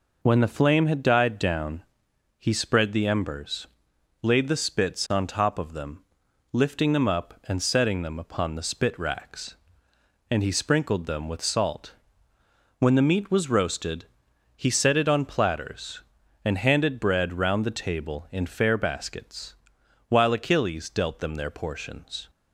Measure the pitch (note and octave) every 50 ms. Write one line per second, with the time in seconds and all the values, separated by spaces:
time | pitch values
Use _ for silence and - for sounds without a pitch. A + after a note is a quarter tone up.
0 | _ _ _ _ _ A#2+ A#2 A#2+ A#2 A2 - - C#3+ C#3+ D3+ D#3 D#3+ D#3 D#3 C#3
1 | C3 C3 A#2+ A#2+ A#2+ A#2+ G#2+ G2+ - F#2 E2+ D#2+ D#2 D#2 D#2+ F2 - _ _ _
2 | _ _ _ _ _ _ _ _ - A#2 A2 - - _ - A2+ G#2+ G2+ G#2 A2
3 | G#2 G#2 G#2 G#2+ F#2+ D#2+ D2 C#2+ D2+ - - - - _ _ _ _ _ _ _
4 | _ _ _ _ - A2+ A#2+ C3 C3+ C3+ D#3+ D3+ - - _ - F#2+ F2 - -
5 | - - G2 G2 F#2+ F2+ - G#2 G#2 G#2 - - E2 D#2 D#2+ D#2 C#2+ D2 D2+ F2
6 | _ _ _ _ _ _ _ _ _ _ - A#2+ C3+ C#3+ - - D#3 D3+ D3+ D3
7 | C3+ G#2+ F2+ F2 - _ - _ _ - G2 F#2 - - - B2+ B2+ A2 G2 F2+
8 | E2+ D#2+ D#2+ D#2+ E2 _ - - F2 D#2+ D#2 D#2+ E2+ - - _ B2+ A#2+ - -
9 | E2+ D2+ C#2 - - _ - - - - - _ _ _ _ _ _ _ _ _
10 | _ _ _ _ _ _ A#2+ G#2+ G2+ G2 F#2 - - - D3 D#3 D3+ - G#2+ F2+
11 | E2 D#2+ D#2+ D2+ D#2 D#2+ E2 - - - - A2+ G#2 E2 D2+ - - - - _
12 | _ _ _ _ _ _ _ _ _ _ _ _ _ _ _ _ B2+ B2+ B2+ C3+
13 | C3+ D3 F3 G#3 G3+ - F#3+ G3 E3+ C3+ A#2+ G#2 F#2 E2 - - - E2+ D#2+ E2+
14 | - _ _ _ _ _ _ _ _ _ _ _ - C3 - - - C#3 C#3+ D#3
15 | D3+ D3+ D3 D3 C#3 - - - A2 F#2 D#2+ D2 C#2 - - - - - - -
16 | _ _ _ _ _ _ _ _ _ G#2+ G2+ F#2 G2+ C3 C#3+ D3 D3+ D3+ C3+ A#2
17 | - G2 F#2 F#2 F2+ F2 F2 F2 F#2 F#2 G2 G#2+ G#2+ A#2 A2+ - - G2 E2+ D#2+
18 | D#2 D#2 D2+ D2 E2 - - F#2+ F2+ E2 - - A2+ A2 A2+ G#2 F#2+ E2+ C#2+ -
19 | - - - - - _ - - - - - _ _ _ _ _ _ _ _ _
20 | _ _ A#2 A#2 A#2 A#2 A#2 A2 - - E3+ E3 A#2+ F2+ D#2+ D#2+ D#2 - _ G#2+
21 | F2+ D#2+ - - F2 D#2+ D#2 D2+ D2 D2 - - - D#2+ C#2+ - - - - -
22 | - _ - - - _ _ _ _ _